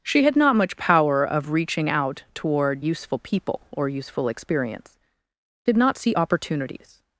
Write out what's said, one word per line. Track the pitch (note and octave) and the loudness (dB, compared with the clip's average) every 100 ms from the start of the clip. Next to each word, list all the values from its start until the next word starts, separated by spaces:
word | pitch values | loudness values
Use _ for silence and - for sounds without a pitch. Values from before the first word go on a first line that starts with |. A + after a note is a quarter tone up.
She | - D4 | 0 2
had | C#4+ | 4
not | D4 D4 | 4 4
much | A3 F#3 - | 4 0 -2
power | - E3+ D3+ C#3 | 2 4 4 2
of | C#3+ D3+ D3 | 2 -2 0
reaching | D#3+ E3 - D3+ | -2 -2 -2 -2
out | D#3 C3+ C#3+ - | 0 -2 -6 -16
toward | - D#3+ D3 C#3+ C#3 | -8 -2 0 0 -2
useful | D3+ E3 - C3 | -4 -4 -6 -8
people | - G3 - - _ | -4 -4 -4 -8 _
or | - C#3 | -6 -4
useful | C3+ C3+ - B2 | -4 -8 -4 -4
experience, | A2+ - D#3 A#2+ G#2 - _ _ _ _ _ _ _ | -6 -2 -2 -2 -8 -16 _ _ _ _ _ _ _
did | - A3+ | 0 4
not | C4 - | 2 0
see | A#3 | -2
opportunities. | F3 E3 E3+ - D#3 C3+ - - _ _ | 0 0 0 -2 -6 -6 -12 -18 _ _